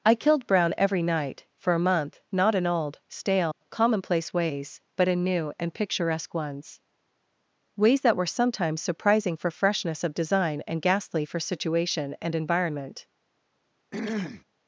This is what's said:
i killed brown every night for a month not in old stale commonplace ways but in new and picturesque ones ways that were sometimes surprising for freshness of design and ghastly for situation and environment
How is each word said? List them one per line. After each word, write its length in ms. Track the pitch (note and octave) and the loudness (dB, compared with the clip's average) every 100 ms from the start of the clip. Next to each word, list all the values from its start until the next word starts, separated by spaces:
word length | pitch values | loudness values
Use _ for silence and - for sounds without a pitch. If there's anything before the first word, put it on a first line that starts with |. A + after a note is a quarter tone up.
i 120 | A3 | 4
killed 320 | A#3 D4+ D4+ - | 4 4 2 4
brown 260 | F#3 E3+ - | 2 2 2
every 240 | G3 F#3+ | 0 2
night 420 | E3+ E3 C#3 - _ _ | 0 0 -2 -8 _ _
for 160 | - | 0
a 120 | E3+ | 2
month 360 | F3+ F3+ D3 - _ | 2 2 -2 -10 _
not 240 | F#3 G3 | 0 2
in 100 | G#3 | 2
old 320 | F3 F3 D3+ - _ | 0 0 -2 -8 _
stale 580 | - - F#3+ E3 - _ | -6 0 2 0 -4 _
commonplace 640 | - A#3 G#3 - E3+ - | 0 2 2 0 -2 0
ways 480 | F3 E3 C#3+ C#3+ - _ | -2 0 -2 -8 -16 _
but 120 | - F3+ | 0 2
in 160 | F3+ | 2
new 300 | F3+ F3+ D#3 - | 2 0 -2 -4
and 160 | E3+ | -6
picturesque 580 | - G#3 - E3 D#3+ - | -4 -4 -2 -2 -2 -4
ones 460 | E3 D3+ C#3 - - _ _ _ _ _ _ _ _ _ - | -6 -4 -8 -12 -20 _ _ _ _ _ _ _ _ _ 2
ways 240 | G#3 C4+ | 4 6
that 160 | A#3+ F3+ | 4 2
were 100 | F3+ | 0
sometimes 540 | - B3 A3+ E3 D#3+ | 0 0 2 -2 -2
surprising 560 | - E3+ G3+ A3 G3+ D#3+ | -4 0 2 2 0 -2
for 140 | F3 | -4
freshness 520 | - G3 G#3 F3 D#3 | 0 0 0 -4 -4
of 120 | E3 | -4
design 460 | D#3 D#3+ G3 E3+ D3 - | -2 0 0 0 -2 -4
and 140 | E3 | -2
ghastly 420 | F3+ G3 - D#3+ | 0 0 0 -4
for 160 | D3+ E3+ | -2 -6
situation 760 | - E3 E3+ E3 F3 - C#3+ C#3 | -4 -4 0 0 0 -4 -6 -6
and 140 | F3 | -4
environment 720 | D#3+ D#3 F3 F3 D3 C3+ - - _ _ _ _ _ _ _ _ G#3+ G#3+ A3 D#3+ G#2+ _ _ | -2 0 0 0 -4 -8 -14 -20 _ _ _ _ _ _ _ _ -8 -4 -4 -6 -10 _ _